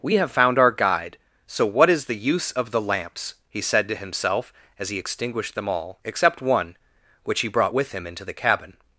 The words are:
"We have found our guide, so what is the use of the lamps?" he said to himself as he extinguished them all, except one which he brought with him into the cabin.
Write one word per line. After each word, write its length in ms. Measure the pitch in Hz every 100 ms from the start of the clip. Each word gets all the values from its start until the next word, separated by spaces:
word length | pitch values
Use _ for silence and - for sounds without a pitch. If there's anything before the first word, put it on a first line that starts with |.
"We 140 | 135
have 180 | 202 160
found 260 | - 127 127
our 140 | 127
guide, 460 | 107 101 87 85 - _ _
so 200 | _ -
what 240 | 110 110 170
is 160 | 165
the 120 | 131 110
use 340 | 117 170 -
of 200 | - 117
the 100 | 113
lamps?" 540 | 104 98 85 - - - _
he 120 | 104
said 260 | - 110 101
to 80 |
himself 580 | 101 98 87 107 101 - _ _ _
as 120 | 98
he 80 | 101
extinguished 580 | - - 120 113 104
them 120 | - 101
all, 320 | 90 82 -
except 360 | - - 170 -
one 360 | 131 120 85 - _ _ _ _
which 180 | - 107
he 80 | 117
brought 260 | 117 98
with 200 | 123 135
him 120 | 98
into 200 | 85 87
the 80 | 92
cabin. 420 | - 120 104 95 - _